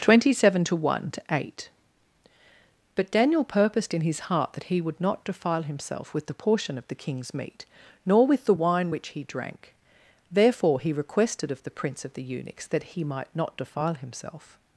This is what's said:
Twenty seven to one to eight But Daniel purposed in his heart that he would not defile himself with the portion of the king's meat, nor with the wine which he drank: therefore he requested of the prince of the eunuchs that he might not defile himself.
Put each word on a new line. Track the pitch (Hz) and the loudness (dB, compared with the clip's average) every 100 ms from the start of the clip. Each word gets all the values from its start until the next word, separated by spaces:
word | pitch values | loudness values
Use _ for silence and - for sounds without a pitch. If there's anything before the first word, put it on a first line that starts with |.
Twenty | - 233 277 | 8 6 6
seven | 247 208 185 | 6 4 4
to | 170 | 0
one | 170 147 135 - | 0 0 -2 -4
to | - - | -10 -4
eight | 151 - - - _ _ _ _ _ _ _ _ _ _ _ _ | -4 -4 -12 -18 _ _ _ _ _ _ _ _ _ _ _ _
But | - 190 | -4 0
Daniel | 214 262 320 | 2 4 2
purposed | 269 202 208 233 - | 2 2 2 2 -2
in | 165 | 0
his | 160 151 | 0 -2
heart | - 170 135 | -2 -2 -2
that | - | -6
he | - 180 | -4 -2
would | 160 147 | -2 -2
not | 185 214 | -2 -2
defile | - 185 180 165 | -8 -6 -4 -2
himself | 147 143 - 135 - | -4 -10 -8 -10 -6
with | 156 | -8
the | - | -6
portion | 143 220 214 - 131 | -4 0 0 -2 -10
of | - | -10
the | |
king's | - - 131 123 | -10 -6 -8 -8
meat, | 143 - - - _ - _ | -10 -10 -14 -20 _ -20 _
nor | 185 208 | 2 4
with | 262 277 | 6 4
the | - | 2
wine | 170 165 175 175 | 2 2 2 -2
which | 156 - | -4 -8
he | 151 | -12
drank: | 135 131 110 - - _ _ _ _ _ _ | -8 -8 -10 -14 -20 _ _ _ _ _ _
therefore | 180 226 240 175 135 | 4 4 4 2 2
he | 165 | 0
requested | 143 147 - 226 - 143 | -4 -2 0 0 -2 -6
of | 135 | -6
the | - | -8
prince | - 147 135 135 | -8 -8 -8 -12
of | |
the | 131 | -12
eunuchs | 127 127 - - - | -8 -10 -10 -16 -4
that | 165 - | -4 -4
he | 175 | -8
might | 151 135 131 165 | -6 -6 -8 -6
not | 156 - | -6 -6
defile | - - 156 151 | -8 -4 -4 -4
himself. | 127 117 - 151 - _ _ | -10 -12 -14 -16 -20 _ _